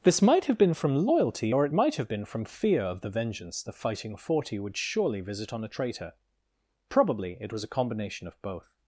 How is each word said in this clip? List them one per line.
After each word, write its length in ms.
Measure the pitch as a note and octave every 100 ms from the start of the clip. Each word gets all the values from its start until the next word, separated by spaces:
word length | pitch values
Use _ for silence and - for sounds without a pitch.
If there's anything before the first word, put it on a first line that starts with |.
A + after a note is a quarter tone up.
This 180 | F3+ E3+
might 240 | G3 F4
have 120 | - A#3
been 160 | F#3+
from 320 | D#3+ D3+ C#3
loyalty, 480 | G#3+ E4 D#3 - A2
or 140 | C3
it 100 | C#3+
might 240 | D#3+ D4 -
have 120 | A#2+
been 180 | G#2 G2+
from 180 | -
fear 380 | A2 - A3 D#3
of 180 | F#2+ F#2
the 80 | G#2+
vengeance 540 | A2 A#2 G2+ F2 -
the 100 | -
Fighting 460 | - A#2 G#2+ A2 G#2
Forty 400 | - D#3+ - G2+
would 180 | G2+ -
surely 460 | - A3 F#3 G2+
visit 320 | F#2 G2+ G#2+
on 100 | A#2
a 60 | A2
traitor. 420 | - B2+ - E2+ _ _ _ _ _ _ _ _
Probably 480 | - A3 A2 F#2 F2+
it 140 | A2
was 100 | A2
a 60 | G#2
combination 580 | - B2 A2 G2+ - F2
of 140 | -
both. 320 | G2+ F2 _ _